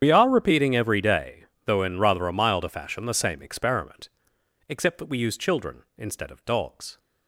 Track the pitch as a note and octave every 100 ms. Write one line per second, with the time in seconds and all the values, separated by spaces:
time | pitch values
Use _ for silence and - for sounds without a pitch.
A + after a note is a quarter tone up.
0 | C#3 F3 B3+ B3+ - D#3 C#3 B2 A2+ G#2
1 | G#2 F2+ C2 - _ _ - G2+ F#2+ F2+
2 | G#2 F#2 F2 F#2 A2 F#2+ E2+ - C#2+ -
3 | A2+ A#2 G#2 C#2+ C#2 - A#2 A#2+ D2 -
4 | - _ _ _ _ _ - D3+ F3+ -
5 | - C3 A#2 - - D#3+ E2 B1+ _ _
6 | G#2+ - - - - A#2 D2 _ - -
7 | _ _